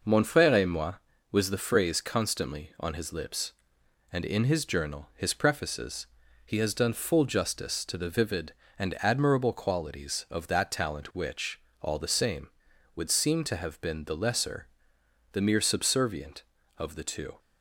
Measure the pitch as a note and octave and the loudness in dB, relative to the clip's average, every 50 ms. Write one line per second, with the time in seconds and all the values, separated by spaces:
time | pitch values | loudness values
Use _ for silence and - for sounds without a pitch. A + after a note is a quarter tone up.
0 | _ G#2+ G#2+ G#2+ A2 - - D#3+ E3+ D#3 A#2+ G#2 F#2+ F2+ F2 D#2+ D#2 E2+ F#2+ - | _ 6 4 4 4 6 6 6 8 8 8 6 6 4 0 0 -2 -4 -6 -10
1 | _ _ _ _ _ _ - G2+ G2 F#2 G2 G2 - - - A2 F#2 E2+ E2 - | _ _ _ _ _ _ 2 2 2 2 -2 -4 -2 4 4 4 4 4 0 -2
2 | - - - A#2 A2 - - - F#2 - D2 D2+ - - - - - E2 D2+ E2 | -4 -2 0 0 0 0 -2 -2 -4 -4 -4 -8 -10 -12 -12 -6 -6 -6 -4 -6
3 | E2 - D#2+ D#2+ - - - - - - _ _ _ _ _ _ _ _ _ _ | -8 -6 -6 -6 -8 -6 -6 -6 -6 -6 _ _ _ _ _ _ _ _ _ _
4 | _ _ - F2 F2 - G2 G#2+ A#2 C3 D#3 D#3+ C#3+ - - F2 D#2 D2 C#2+ D2 | _ _ -6 -6 -4 0 0 2 2 2 2 0 0 -2 -2 -2 -2 -2 -6 -10
5 | D2 - _ - - - - _ - D3 D3 - - - - - A#1+ - - - | -14 -18 _ -4 -4 -4 -2 _ 2 2 2 0 -6 -6 -6 -6 -8 -8 -8 -10
6 | - _ _ _ _ _ - _ - - - G#2+ A2 G#2 - - A#2+ A#2 A#2 - | -12 _ _ _ _ _ -20 _ -8 -4 0 0 0 0 2 2 2 2 2 -2
7 | - - E3+ E3 C#3+ - - G2+ F2 - - - - - - - - - - F2 | 0 4 4 4 4 4 2 0 0 0 -4 -6 -6 -6 -6 -6 -6 -6 -6 -6
8 | F2 F2 - A#2 A2+ G#2 G#2 F2 D#2+ D#2 - _ _ - _ - G2 F#2 - - | -6 -2 2 2 2 2 0 -4 -4 -6 -14 _ _ -20 _ -4 -4 -4 -2 2
9 | - G#2 A#2 C3+ D3 C#3+ C#3 B2+ B2+ A#2 G#2 - - G2+ F#2 F2 D#2 D2+ C2 C#2+ | 2 2 4 4 4 4 4 4 2 0 -2 0 -2 -2 -2 0 -2 -6 -8 -10
10 | C#2+ C#2+ - - - _ - E2+ E2 - F2 E2+ G2+ - - - F2 D#2 D2+ D2 | -8 -6 -6 -8 -6 _ -8 -8 -2 0 2 2 2 0 -2 -2 -2 -2 -2 -6
11 | C#2+ - - F2+ E2 C2+ - - - - - - _ _ _ _ - - D2+ D2 | -10 -8 -6 -4 -4 -4 -4 -6 -8 -8 -8 -12 _ _ _ _ -4 -4 -4 -2
12 | D#2+ - - - B2+ A#2 E2+ C#2 C#2+ - _ _ _ _ _ _ _ _ _ - | -2 -2 0 0 0 0 -2 -4 -10 -14 _ _ _ _ _ _ _ _ _ -8
13 | F2 - - - - D3+ D#3 E3 D#3 - - D#2+ E2 D#2+ D#2 - - E2+ D#2+ D#2 | -2 0 0 2 2 2 0 0 0 -4 -4 -4 -4 -8 -8 -4 -4 -4 -4 -4
14 | D2+ - D#2+ D#2+ G2+ A#2 A#2+ - - - - - - - _ _ _ _ _ _ | -4 -6 -4 -2 0 0 0 0 -2 -4 -6 -12 -14 -16 _ _ _ _ _ _
15 | _ _ _ _ _ _ - G2 G2 G#2+ G#2+ G#2+ - - - - - - - C3 | _ _ _ _ _ _ -2 0 2 4 4 4 2 2 0 0 0 0 2 2
16 | C3 A#2 G2 C#2+ C2+ C#2 C#2+ - _ _ _ _ _ _ _ - E2+ D2+ E2 D#2 | 0 0 -2 -8 -10 -12 -16 -18 _ _ _ _ _ _ _ -8 -8 -8 -6 -8
17 | D2+ - - - D2 - - - _ _ _ _ | -10 -8 -8 -8 -10 -10 -12 -16 _ _ _ _